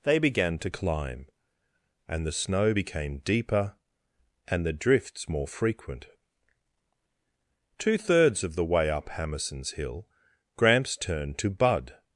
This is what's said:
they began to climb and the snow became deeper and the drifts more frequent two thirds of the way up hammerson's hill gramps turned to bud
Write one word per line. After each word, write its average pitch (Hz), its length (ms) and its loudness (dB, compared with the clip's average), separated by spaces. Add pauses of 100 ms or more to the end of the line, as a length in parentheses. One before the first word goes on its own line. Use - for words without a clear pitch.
they 156 160 4
began 104 400 2
to 98 100 -4
climb 73 600 -4 (800)
and 80 180 -4
the 78 60 -2
snow 101 420 0
became 76 480 -4
deeper 101 580 0 (720)
and 87 160 -2
the 82 80 0
drifts - 560 0
more 71 200 -4
frequent - 580 -4 (1700)
two 220 200 2
thirds 165 460 4
of 82 100 -4
the 87 100 0
way 82 240 4
up 76 220 -2
hammerson's 73 640 -6
hill 67 340 -8 (500)
gramps 117 400 4
turned 73 420 -4
to 104 120 0
bud 98 460 0 (180)